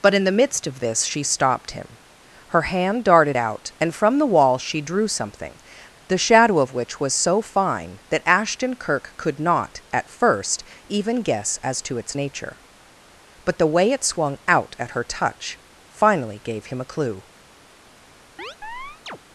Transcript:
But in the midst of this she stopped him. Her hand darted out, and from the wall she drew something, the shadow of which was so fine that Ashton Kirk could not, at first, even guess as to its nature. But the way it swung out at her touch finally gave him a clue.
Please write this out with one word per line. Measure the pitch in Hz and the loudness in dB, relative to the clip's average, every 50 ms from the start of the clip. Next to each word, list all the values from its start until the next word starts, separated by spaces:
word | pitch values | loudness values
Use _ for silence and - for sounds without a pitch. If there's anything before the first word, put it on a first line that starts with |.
But | - 202 196 | 4 4 4
in | 196 190 | 4 2
the | 190 | 2
midst | 190 214 269 285 - - - | 4 2 2 2 0 -6 -6
of | 156 131 131 | -8 -8 -4
this | 123 113 113 - - | -4 -4 -2 -2 -4
she | - - 147 139 | -2 -4 -4 -2
stopped | - - - 143 131 123 - - - | -4 0 2 2 2 0 0 -4 -12
him. | - - - - - - - - - - - - - - - - | -14 -14 -14 -16 -20 -20 -20 -20 -20 -20 -20 -20 -20 -20 -10 0
Her | - 170 151 | 0 0 0
hand | - 185 185 180 190 208 247 214 | 2 -2 0 0 0 -2 0 4
darted | 190 175 165 151 147 135 | 6 6 8 6 4 2
out, | 123 117 110 104 - - - - - | 0 0 -2 -4 -6 -12 -16 -4 -2
and | 156 170 160 | -2 -2 0
from | - 214 214 262 | 2 2 2 4
the | 285 302 | 2 2
wall | 262 196 156 139 131 127 | 4 4 6 6 6 2
she | 127 - - - 156 | 0 -2 -6 -6 -6
drew | 147 143 170 202 220 | -6 -4 -2 -2 -2
something, | 208 - - 113 101 - - - 69 - - - - - - - - - - - | -2 -2 -6 -6 -8 -10 -12 -14 -14 -14 -18 -20 -20 -20 -20 -20 -20 -20 -20 -4
the | - 185 | -4 -2
shadow | 180 - - 233 220 233 226 196 | -2 4 6 6 8 8 6 4
of | 156 135 - 131 | 2 2 2 -2
which | 127 120 - - - | -6 -6 -6 -6 -6
was | 143 135 - | -4 -4 -2
so | - - 180 180 214 | 0 0 2 0 0
fine | 220 - - 196 196 175 127 95 85 87 90 - - - | -2 -2 -2 0 0 0 -2 -4 -6 -12 -16 -18 -6 -4
that | 160 156 - | -4 0 4
Ashton | 165 180 196 220 - - - 254 254 254 | 4 4 4 4 -2 -4 -4 -4 -6 -6
Kirk | - - - 143 - - - - | -6 -2 -2 -2 -2 -4 -10 -16
could | - - 165 143 143 | -4 -4 -4 -4 0
not, | 151 170 170 139 101 - - - - - - | 0 2 2 2 0 -4 -10 -20 -10 -4 -4
at | 123 - - | -4 -4 -6
first, | - - 247 226 139 98 98 - - - - - - - - | -4 0 2 2 2 2 -2 -6 -6 -6 -8 -18 -20 -20 -10
even | - 202 208 190 220 240 247 | -4 -4 -2 0 0 -2 -2
guess | 214 160 123 104 101 - - | 0 -2 -2 -2 -2 -6 -6
as | - - 131 131 - - | -4 -4 -4 -4 -4 -6
to | - 135 117 | -6 -6 -6
its | 104 - - | -6 -6 -6
nature. | 143 143 139 - - - - - - - - - - - - - - - - - - - - - - - | -6 -6 -6 -8 -10 -12 -12 -14 -16 -20 -20 -20 -20 -20 -20 -20 -20 -20 -20 -20 -20 -20 -20 -20 -6 -4
But | - 170 - | -4 0 2
the | 170 | 2
way | 156 151 175 190 226 | 4 4 4 4 4
it | 277 262 - | 2 0 -2
swung | - - - 156 139 139 - - | -4 -2 -2 -2 -2 -4 -4 0
out | - 175 143 101 - - - | 2 2 2 2 -2 -8 -10
at | 120 120 | -10 -6
her | - 123 117 | -4 -6 -6
touch | - - - 185 123 - - - - - - - - - - - | -6 -4 -4 -4 -4 -4 -6 -12 -12 -12 -14 -20 -20 -20 -20 -20
finally | - - - 214 214 208 160 123 110 101 107 | -20 -2 4 4 4 4 4 -2 -6 -8 -10
gave | - - 113 107 - | -8 -8 -8 -8 -8
him | - 131 127 | -8 -10 -10
a | 127 | -10
clue. | - - 160 147 120 101 95 - - - - - - - - - - - - - - - - - - - - - - - - 359 466 640 - 855 880 932 1017 1077 1077 1077 1077 - - - - - _ | -8 -4 -4 -4 -4 -4 -8 -12 -20 -20 -20 -20 -20 -20 -20 -20 -20 -20 -20 -20 -20 -20 -20 -20 -20 -20 -20 -20 -20 -18 -16 -14 -14 -14 -14 -14 -12 -12 -12 -12 -14 -16 -18 -18 -18 -18 -18 -18 _